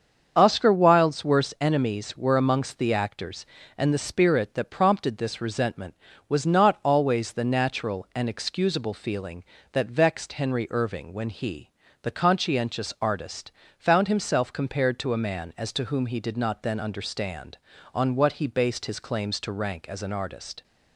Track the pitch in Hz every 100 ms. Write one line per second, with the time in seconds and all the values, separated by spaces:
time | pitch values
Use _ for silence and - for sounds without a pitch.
0 | _ _ _ 160 202 - 233 190 175 170
1 | 160 147 147 139 139 - 151 151 120 104
2 | 104 - 127 131 131 131 127 - 113 107
3 | 104 - 87 - - - - - 147 147
4 | - - 180 143 104 - - - 190 202
5 | 139 107 113 - 117 104 117 - 92 _
6 | - - _ 143 160 180 208 185 143 143
7 | 139 120 110 - 120 127 127 - 113 95
8 | - 127 120 110 - - 190 156 113 101
9 | - 101 92 85 - - _ 131 123 123
10 | 160 - - - 135 123 113 120 113 85
11 | 80 95 113 - 113 76 - _ _ _
12 | - - 175 185 - 131 117 - 101 -
13 | 110 98 80 - - _ - _ - 170
14 | 196 214 - 139 127 - 139 147 131 123
15 | 135 113 110 92 85 - 113 - 120 139
16 | 123 120 113 110 113 107 117 110 110 101
17 | - - 101 80 65 - _ - - -
18 | 131 127 143 - 139 127 123 - - 107
19 | - 113 104 101 - 98 104 87 - 95
20 | 98 101 95 - - - _ _ _